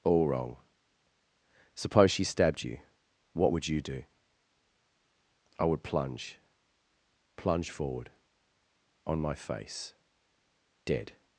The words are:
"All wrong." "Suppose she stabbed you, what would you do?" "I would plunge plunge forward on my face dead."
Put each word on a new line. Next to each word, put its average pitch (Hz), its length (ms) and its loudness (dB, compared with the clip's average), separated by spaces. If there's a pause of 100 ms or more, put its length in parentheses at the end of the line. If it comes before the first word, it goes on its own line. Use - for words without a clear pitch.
"All 85 240 4
wrong." 64 300 -4 (1160)
"Suppose 101 340 8
she - 140 0
stabbed 85 400 2
you, 58 160 -8 (540)
what 80 200 2
would 82 160 -4
you 78 140 -2
do?" 67 220 -10 (1500)
"I 87 80 0
would 80 180 0
plunge 67 540 -6 (960)
plunge 85 340 -2
forward 64 420 -8 (960)
on 80 140 -4
my 76 140 -4
face - 600 -12 (920)
dead." 58 320 -4 (200)